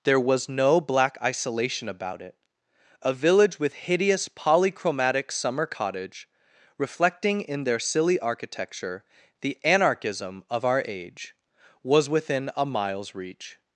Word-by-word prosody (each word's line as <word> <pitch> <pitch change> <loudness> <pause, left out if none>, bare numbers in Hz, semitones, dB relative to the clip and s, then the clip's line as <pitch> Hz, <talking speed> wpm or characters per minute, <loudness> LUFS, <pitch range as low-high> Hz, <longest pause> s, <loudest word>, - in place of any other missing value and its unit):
There 135 -1 +5
was 130 +1 +1
no 135 +5 +4
black 135 -3 +1
isolation 120 -1 -2
about 95 -2 -8
it. 90 - -16 0.7
A 130 - 0
village 180 +8 +5
with 145 -1 -1
hideous 190 +2 +1
polychromatic 155 -6 +1
summer 150 +6 -1
cottage, 95 -10 -7 0.5
reflecting 180 +8 0
in 145 -6 -6
their 120 -3 0
silly 160 +9 +2
architecture 115 -5 -7 0.4
the 140 +1 -4
anarchism 100 - +2
of 120 +1 -3
our 130 +2 +2
age, 90 -3 -11 0.5
was 145 +2 +4
within 150 -4 -1
a 140 - 0
mile's 100 -6 -4
reach. 95 0 -12
135 Hz, 125 wpm, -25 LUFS, 115-160 Hz, 0.7 s, There